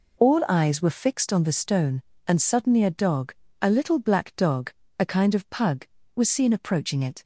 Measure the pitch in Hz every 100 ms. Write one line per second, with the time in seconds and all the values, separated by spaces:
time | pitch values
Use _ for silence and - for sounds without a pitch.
0 | _ _ 247 320 - 175 156 147 170 -
1 | 262 - - 190 156 - - 196 147 131
2 | - - - 175 - 240 247 233 202 165
3 | 190 143 131 - - _ 202 220 - 320
4 | 220 190 - - 175 131 127 _ - -
5 | 190 185 202 202 - - 214 131 - -
6 | - - 233 - 254 220 - 170 - 139
7 | 131 -